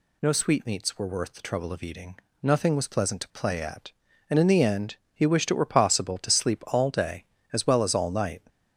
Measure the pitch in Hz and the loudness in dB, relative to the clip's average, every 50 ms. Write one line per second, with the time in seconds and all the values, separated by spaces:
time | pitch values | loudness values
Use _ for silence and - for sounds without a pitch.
0 | _ _ _ _ - 151 147 - - - 156 - - 120 101 92 - - - - | _ _ _ _ 0 0 0 2 2 2 0 0 0 -4 -6 -4 -6 -8 -6 -6
1 | 104 92 92 92 87 - _ - - - 107 90 85 85 90 90 - 85 78 90 | -6 -6 -4 -6 -6 -6 _ -16 -8 -6 -6 -4 -4 -6 -8 -8 -8 -10 -10 -12
2 | 87 90 90 - _ _ _ _ - 135 147 147 - 170 151 143 131 - - 120 | -14 -14 -16 -18 _ _ _ _ 2 2 2 2 2 0 0 0 -2 -2 0 0
3 | 101 - 101 90 - _ _ - - 104 90 82 78 76 - - _ - _ _ | 0 0 -2 -6 -10 _ _ -4 -2 -2 -2 -2 -4 -6 -8 -12 _ -20 _ _
4 | _ _ _ _ _ _ 147 151 165 185 196 185 135 107 101 101 104 104 - _ | _ _ _ _ _ _ 2 4 4 6 6 6 4 4 2 -2 -4 -8 -10 _
5 | _ _ _ _ 156 151 170 160 - - - - 151 - - 127 107 95 - - | _ _ _ _ 2 2 2 0 0 0 0 -2 -2 2 4 4 4 4 2 0
6 | 95 92 92 92 - - - - - 123 107 - - - - 123 131 139 - - | 0 -4 -6 -8 0 0 0 2 2 0 -2 -2 -4 -2 0 0 0 2 0 -2
7 | 90 82 87 - _ _ _ _ _ _ - 113 - - 131 120 110 90 - 98 | -2 -2 -6 -12 _ _ _ _ _ _ -6 -2 2 2 2 4 2 2 0 0
8 | 90 87 90 110 104 87 82 90 _ _ _ _ _ _ _ | 0 0 -2 -2 -2 -2 -6 -10 _ _ _ _ _ _ _